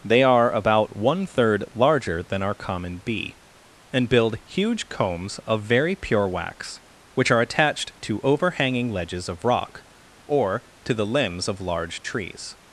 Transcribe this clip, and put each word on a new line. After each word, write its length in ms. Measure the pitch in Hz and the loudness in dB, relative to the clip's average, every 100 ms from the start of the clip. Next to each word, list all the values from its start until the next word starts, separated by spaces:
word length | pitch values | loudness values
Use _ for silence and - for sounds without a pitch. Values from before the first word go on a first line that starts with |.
They 200 | 104 117 | 4 6
are 280 | 131 123 120 | 6 6 4
about 440 | 113 110 110 107 | 2 2 2 2
one 320 | 101 113 175 | 0 0 0
third 400 | 190 - 113 104 - | -2 0 2 2 -2
larger 480 | 110 135 147 - 85 | 2 2 2 -2 -6
than 180 | 87 98 | -4 -4
our 140 | 98 | -4
common 440 | 101 - 90 90 90 | -6 -6 -6 -6 -8
bee 380 | 120 107 - - - - - _ - | -6 -6 -8 -14 -20 -20 -20 _ -4
and 180 | 131 120 | -2 2
build 280 | 123 113 107 | 4 4 -2
huge 440 | - - 214 233 - | -6 -2 -2 -2 -6
combs 500 | - 104 87 98 - - | -2 -2 -2 -8 -10 -4
of 160 | 110 | -4
very 320 | 104 120 160 | 2 2 2
pure 340 | 196 - 110 98 | -4 0 0 0
wax 520 | 87 82 - - - - - - | -2 -6 -10 -16 -16 -20 -20 -6
which 160 | - 127 | -2 2
are 100 | 117 | 2
attached 520 | 120 - 151 - - - | 2 2 0 0 -8 -10
to 180 | - 104 | -6 0
overhanging 680 | 135 143 180 - 131 127 120 | 2 2 0 0 0 0 -2
ledges 360 | 98 85 90 87 | -4 -4 -6 -8
of 160 | 87 | -2
rock 400 | 120 110 - - - - - - - | 0 2 0 -6 -20 -20 -20 -20 -2
or 360 | 147 101 113 - - | 0 2 -2 -6 -14
to 80 | - | -4
the 140 | 113 104 | -2 0
limbs 420 | 135 107 87 92 | 0 -2 -2 -6
of 120 | 95 | -4
large 440 | 92 85 85 - | -4 -4 -4 -8
trees. 540 | - 120 90 - - - - | -8 -8 -8 -12 -16 -18 -20